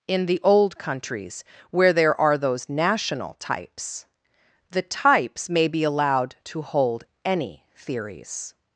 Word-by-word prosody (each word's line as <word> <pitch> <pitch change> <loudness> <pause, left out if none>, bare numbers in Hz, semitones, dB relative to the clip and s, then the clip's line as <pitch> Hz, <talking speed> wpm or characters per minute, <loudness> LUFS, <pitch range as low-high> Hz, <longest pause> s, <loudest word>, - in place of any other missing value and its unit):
In 185 0 0
the 180 0 +1
old 200 0 +5
countries 120 - -7 0.3
where 185 +1 +5
there 160 -2 +4
are 150 -1 +5
those 130 -3 -3
national 175 +9 -1
types, - - -7 0.6
the 185 0 -1
types 260 0 +2
may 165 -2 +3
be 160 0 -2
allowed 140 -4 +1
to 160 - -8
hold 130 -6 -1 0.2
any 185 -8 -3
theories. - - -9
160 Hz, 130 wpm, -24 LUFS, 140-185 Hz, 0.6 s, old